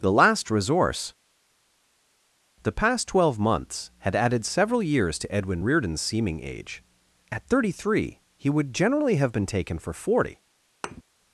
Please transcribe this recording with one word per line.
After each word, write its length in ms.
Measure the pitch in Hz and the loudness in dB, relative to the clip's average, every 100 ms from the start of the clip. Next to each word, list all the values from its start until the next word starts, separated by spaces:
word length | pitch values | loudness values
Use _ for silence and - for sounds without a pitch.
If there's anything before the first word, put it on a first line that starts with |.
THE 100 | 95 | 4
LAST 380 | 107 190 214 - | 6 6 4 0
RESOURCE 640 | 107 95 170 92 - - _ _ _ _ _ _ _ _ _ _ _ _ _ _ _ | 0 2 2 2 -2 -10 _ _ _ _ _ _ _ _ _ _ _ _ _ _ _
The 80 | - | -6
past 360 | - 220 247 - | 0 0 0 0
twelve 300 | 196 165 110 | 2 2 2
months 540 | 104 87 65 - - _ | 0 0 -4 -12 -12 _
had 160 | 98 | -2
added 280 | 101 120 120 | 0 2 0
several 380 | 107 - 214 247 | -2 0 0 0
years 380 | 175 143 87 - | 2 2 2 -2
to 120 | - | -4
Edwin 320 | 104 95 87 | -4 -2 -2
Reardon's 400 | 98 160 101 80 | 0 0 0 -4
seeming 380 | - 107 107 78 | -4 -2 -2 -4
age; 440 | 67 60 50 - _ _ _ _ _ | -8 -12 -14 -18 _ _ _ _ _
at 160 | 113 _ | -12 _
thirty 240 | 254 214 | 0 0
three 480 | - 208 202 71 - _ _ | -4 -2 0 -2 -8 _ _
he 120 | 139 | 0
would 240 | 147 143 | 0 -2
generally 440 | 113 196 294 294 165 | 0 0 2 2 2
have 160 | 135 | 2
been 120 | 113 | 0
taken 320 | 95 98 85 85 | -2 -2 -2 -6
for 160 | - | -6
forty. 480 | 80 - 240 - - _ _ _ _ - - _ _ _ | -8 0 0 0 -6 _ _ _ _ -14 -14 _ _ _